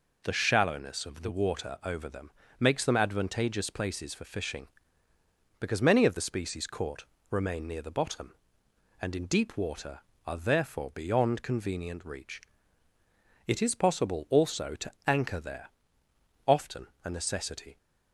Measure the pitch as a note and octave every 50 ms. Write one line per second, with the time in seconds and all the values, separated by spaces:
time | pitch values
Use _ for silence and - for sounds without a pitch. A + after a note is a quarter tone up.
0 | _ _ _ _ _ - - - - - B2 A2 G2+ F2 D2+ C#2+ C#2 C2+ C#2 -
1 | - F2 D2+ E2 E2+ A2+ F2 F#2 G2+ F#2+ E2 - - C2+ C2+ - - F#2 F2 D#2+
2 | D#2 C#2+ C2+ C2 C#2+ D2+ _ _ - _ - _ B2 C3 C#3 - - - B2 A2+
3 | G#2+ G#2 G2 G2+ G2 F#2 - A#2 A#2 A#2+ A2 G#2 F#2+ - _ - G#2+ G2 - -
4 | E2 E2+ - - E2 - - G2+ - - - D2 C2 - _ _ _ _ _ _
5 | _ _ _ _ _ _ _ _ _ _ _ _ - - A2+ F#2 A2+ D#3 G3+ B3+
6 | A#3 C3+ F#2 F2+ - - - F#2+ E2+ - - D#2+ - - - - F#2 D2+ C#2+ -
7 | - _ _ _ _ _ G2+ G2+ G2 F#2 F2 D#2+ D#2+ E2 E2 D#2+ D#2 - E2+ C3
8 | D3+ - - - C#2+ B1+ - _ _ _ _ _ _ _ _ _ _ _ _ _
9 | - F#2 F2+ F2+ F2 F2+ - G#3 A3+ A3 - - F#2+ D#2+ C#2+ - - C#2+ C#2 -
10 | _ _ _ _ _ D#2+ E2 E2+ E2 A2 C3+ E3 D#3 - - - C#2+ C2+ - -
11 | D#2+ F2 A2 B2+ A#2+ A#2 A#2 A2+ - - B2+ A#2 G2+ G2 F#2 F2+ E2+ F2 F2 F2
12 | E2+ E2 C#2+ C2+ C2 - - - - _ _ _ _ _ _ _ _ _ _ _
13 | _ _ _ _ _ _ _ _ _ - A#2 - A3 A#3 - _ - F#3 E3+ -
14 | B2 G2 F#2 D#2 D2+ _ C3 D3 D#3+ - - - D2+ C#2 D2 - - - _ _
15 | _ - C#3 C#3+ B2+ - - E2+ D#2 C#2+ C2+ B1 - - _ _ _ _ _ _
16 | _ _ _ _ _ _ _ _ _ - C#3+ D3 - - - - B1+ - _ _
17 | - F#2 F2 E2+ - - - F#2 - - - - - - - _ _ _ _ _
18 | _ _